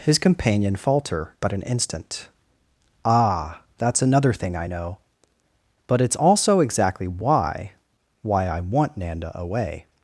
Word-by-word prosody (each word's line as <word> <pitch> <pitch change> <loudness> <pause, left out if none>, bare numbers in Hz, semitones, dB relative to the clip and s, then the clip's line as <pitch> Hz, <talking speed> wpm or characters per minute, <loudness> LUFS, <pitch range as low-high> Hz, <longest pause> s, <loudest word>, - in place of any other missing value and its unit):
His 150 0 +5
companion 105 - +2
falter 95 - -2
but - - -2
an 100 - -4
instant. 120 +2 -4 0.8
"Ah 100 -8 +2 0.2
that's 120 +2 +1
another 135 0 +4
thing 95 -3 -6
I 85 -1 -5
know. 85 +2 -8 0.9
But 125 - +2
it's 125 -1 +2
also 200 - +5
exactly 95 - +1
why. 90 0 -1 0.5
Why 100 -3 0
I 85 0 -4
want 140 +11 0
Nanda 85 -3 -8
away." 90 0 -6
100 Hz, 130 wpm, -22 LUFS, 90-130 Hz, 0.9 s, His